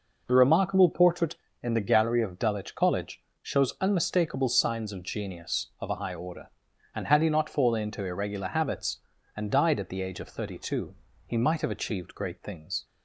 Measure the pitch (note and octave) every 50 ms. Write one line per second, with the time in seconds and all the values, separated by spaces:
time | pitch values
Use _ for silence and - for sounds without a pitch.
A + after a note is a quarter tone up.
0 | _ _ _ _ _ - B2+ B2+ B2+ C3+ D#3 F#3 F#3+ F3+ - F#3+ F#3 E3+ - -
1 | F3+ F3 E3+ - E3 D#3 - _ _ _ _ _ - A#2+ A#2 A2+ G2+ G2+ A#2 A2
2 | A2 A#2 A#2+ A#2+ A2+ F#2+ F2+ - B2 A2 G#2 G2+ F#2+ - - - F3+ F3+ C3+ F#2
3 | E2+ - - _ _ _ _ _ _ - - C#3 C#3 B2 - _ F#3+ G3 G3+ F3
4 | - - - F3+ E3+ - - C3+ C3+ B2 - - - A#2+ A#2 A2+ A2+ G2+ G2+ F#2
5 | F2+ - - G#2 G#2 F#2+ F2+ E2+ E2 - - - - _ _ _ G2+ F#2+ G2+ F2
6 | G2+ F#2 F2+ E2 F2+ F2+ F2 - - - _ _ _ _ _ _ _ _ _ A2
7 | F#2+ - C#3+ D3+ D#3+ D#3+ D3+ D3+ D3+ - - D3 C3 A#2+ A#2 A2 G#2+ G#2+ G#2+ -
8 | G2 F#2 F2+ F#2 G2+ G#2 G2+ G2 G2 F#2 - D#3 D#3+ C3 G2 - - - - -
9 | _ _ _ _ _ _ _ A2 G#2+ G#2 A#2 C3+ D#3+ E3+ D3 G#2+ F#2+ - F#2+ F#2+
10 | F#2 F#2 F#2 - E2+ - - - A2 G2 F#2 - - - C#3+ B2 F2+ E2 - -
11 | - _ _ _ _ - A#2+ A2+ A#2 D3+ E3 - - B2 G#2 - - - A2+ F#2
12 | F2 - - - G2+ F#2 F2 _ - - F#2+ D#2 D#2 - - - - _ _ _